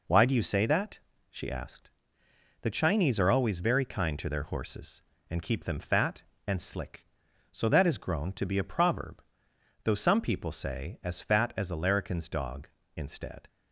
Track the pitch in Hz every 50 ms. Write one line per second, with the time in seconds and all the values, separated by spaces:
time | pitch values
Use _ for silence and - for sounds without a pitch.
0 | _ - 87 98 117 127 135 120 101 - - 98 107 120 147 185 208 - - -
1 | _ _ _ _ _ _ - - - - 65 64 62 - - - _ - _ _
2 | _ _ _ _ _ _ _ _ _ _ _ _ - 113 - - 156 160 196 226
3 | 185 143 113 101 92 92 110 135 127 113 95 87 85 113 123 135 131 - - 104
4 | 90 80 76 71 - 80 76 73 71 - - 67 - - - - - - - -
5 | _ _ _ _ _ _ 85 85 - - 113 - - - 80 80 - - 98 101
6 | 123 165 - - - _ _ _ _ - 98 90 - - - 90 76 - - -
7 | _ _ _ _ _ _ _ _ _ _ - - - 110 123 170 190 175 139 -
8 | - - 85 73 73 90 - - 107 87 95 98 92 - - - 175 180 135 -
9 | - - - - _ _ _ _ _ _ _ _ _ _ _ _ _ 113 104 -
10 | - - 196 226 226 - 98 - - 82 - - - 71 67 67 67 80 113 -
11 | - 90 87 - - - 107 107 117 - - - 101 87 87 78 85 92 101 101
12 | 95 - 90 85 78 - - 78 67 62 65 69 - - _ _ _ _ _ -
13 | 73 69 - - 71 - - - - - _ _ _ _